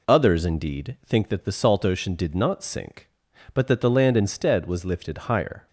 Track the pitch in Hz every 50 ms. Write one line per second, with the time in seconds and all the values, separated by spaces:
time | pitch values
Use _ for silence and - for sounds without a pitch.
0 | _ - 107 - 139 104 87 82 82 87 82 78 80 78 71 69 71 - 127 _
1 | _ _ - 113 101 - 107 92 _ - 101 - - 117 104 98 - 95 92 -
2 | - 98 90 82 92 80 76 90 113 170 196 - - - - - 50 50 _ -
3 | _ _ _ _ _ _ _ _ - - _ 135 127 - 127 - - 120 120 135
4 | 131 131 123 113 101 98 - - - 160 123 92 76 - 90 85 87 92 90 -
5 | - - 76 - - - 120 101 76 - - - _ _